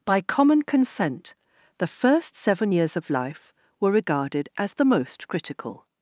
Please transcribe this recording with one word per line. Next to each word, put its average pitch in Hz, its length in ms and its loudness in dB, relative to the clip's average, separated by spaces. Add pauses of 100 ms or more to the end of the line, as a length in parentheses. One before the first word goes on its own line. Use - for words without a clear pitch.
By 196 180 2
common 294 420 4
consent 220 720 -2 (400)
the 175 100 -2
first 277 480 0
seven 202 380 0
years 170 260 0
of 165 140 -6
life 135 420 -4 (280)
were 196 120 2
regarded 147 640 -2
as 202 180 -6
the 277 120 0
most 196 420 0
critical. - 600 -10 (140)